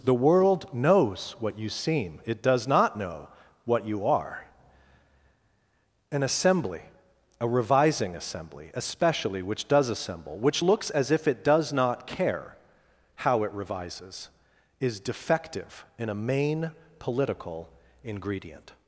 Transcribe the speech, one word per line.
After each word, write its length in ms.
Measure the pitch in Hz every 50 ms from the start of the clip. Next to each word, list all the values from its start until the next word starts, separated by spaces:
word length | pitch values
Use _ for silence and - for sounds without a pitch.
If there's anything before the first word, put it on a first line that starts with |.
| -
The 100 | 131 127
world 600 | 120 131 151 175 185 185 190 190 165 - - -
knows 640 | 120 127 156 190 202 147 104 92 - - - - -
what 200 | 113 104 98 107
you 100 | 110 107
seem; 520 | - - - 160 160 147 101 85 76 - -
it 160 | 113 113 -
does 260 | - 131 131 127 117
not 300 | 131 143 170 220 - -
know 320 | 107 101 87 82 76 73 - - - - _ _ _ _
what 200 | 117 117 113 101
you 200 | 107 107 101 101
are. 400 | 135 147 104 76 73 - - - - _ _ _ _ _ _ _ _ _ _ _ _ _ _ _ _ _ _ _ _ _ _ _ _ _ _ _ _ _ _ _ _
An 120 | 151 143 139
assembly 580 | 127 - - - 185 190 180 123 95 87 78 - - - - _ _ _ _ _ _ _ _
a 60 | 120
revising 680 | 120 120 127 117 104 139 135 151 160 147 - 113 92 87
assembly 540 | 80 - - - 87 80 78 71 69 76 - -
especially 680 | 123 - - - _ 175 165 151 - - 104 95 95
which 260 | 90 95 107 - -
does 220 | - 143 147 139 120
assemble, 480 | 107 - - - 90 82 71 71 76
which 260 | 98 117 147 143 -
looks 280 | 170 180 208 - - -
as 200 | - 147 131 120
if 160 | 156 156 -
it 160 | 156 127 - -
does 280 | 143 147 160 156 131
not 340 | 143 135 127 123 120 - -
care 520 | - - - 185 143 92 78 - - - - _ _ _ _ _ _ _ _ _ _ _
how 300 | - - 139 127 113 107
it 60 | 101 98
revises, 760 | 101 101 - 101 92 90 85 - - 90 95 - - - - _ _ _ _ _ _ _ _ _ _
is 180 | 131 123 113 95
defective 840 | 95 - 117 - - - 165 156 - - - 98 - - - - - _ _
in 120 | - 120 110
a 60 | 101
main 560 | 104 110 120 135 139 143 147 156 160 165 160 156 - - - - _
political 680 | - 139 117 127 139 120 101 - - 92 82 82 85 - - _ _ _ _ _ -
ingredient. 680 | 117 104 98 87 101 101 95 - 85 73 76 _ - - _ _